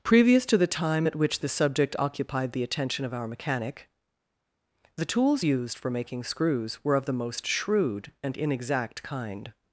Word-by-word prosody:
Previous 245 Hz, +2 st, +8 dB
to 220 Hz, -, +6 dB
the 180 Hz, -3 st, +4 dB
time 160 Hz, -2 st, +1 dB
at 160 Hz, -, +1 dB
which 155 Hz, 0 st, +1 dB
the 145 Hz, -, -3 dB
subject 145 Hz, -1 st, +2 dB
occupied 140 Hz, -2 st, -2 dB
the 125 Hz, +1 st, -2 dB
attention 135 Hz, +1 st, -2 dB
of 125 Hz, -, -7 dB
our 120 Hz, -2 st, -5 dB
mechanic, 120 Hz, 0 st, -5 dB, 1.1 s
the 165 Hz, -, -2 dB
tools 270 Hz, +5 st, +2 dB
used 130 Hz, -6 st, 0 dB
for 130 Hz, -, -4 dB
making 125 Hz, 0 st, -5 dB
screws 125 Hz, -7 st, -2 dB
were 145 Hz, -1 st, +3 dB
of 135 Hz, 0 st, -1 dB
the 140 Hz, -, -1 dB
most 120 Hz, -2 st, -4 dB
shrewd 160 Hz, -, 0 dB
and 135 Hz, -1 st, -4 dB
inexact 130 Hz, -4 st, -2 dB
kind. 115 Hz, -4 st, -8 dB
135 Hz, 175 wpm, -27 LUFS, 125-160 Hz, 1.1 s, Previous